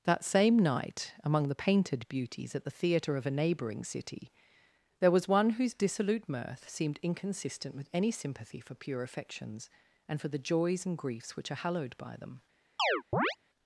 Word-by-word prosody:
That 170 0 +3
same 205 +6 +7
night, 155 - +1
among 150 -1 +3
the 140 - -2
painted 180 -10 +2
beauties 130 +1 -6
at 145 - -3
the 140 - -6
theatre 165 -2 +1
of 135 +1 -3
a - - +1
neighbouring 140 -6 -1
city, - - -9 0.7
there 180 -1 +8
was 180 0 +4
one 200 +3 +6
whose 245 +1 +1
dissolute 210 +1 0
mirth 130 -2 -7
seemed 150 -3 -3
inconsistent 175 -6 -4
with 140 +1 -11
any 185 +6 +2
sympathy 130 - -7
for 135 - -14
pure 130 0 -6
affections, 115 -3 -9 0.4
and 155 -1 -4
for 155 - -4
the 150 - -3
joys 170 +6 +1
and 175 -3 -2
griefs 125 -5 -7
which - - -7
are 145 - -5
hallowed 175 -8 -3
by - - -12
them. 65 +1 -15
155 Hz, 170 wpm, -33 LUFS, 135-185 Hz, 0.7 s, there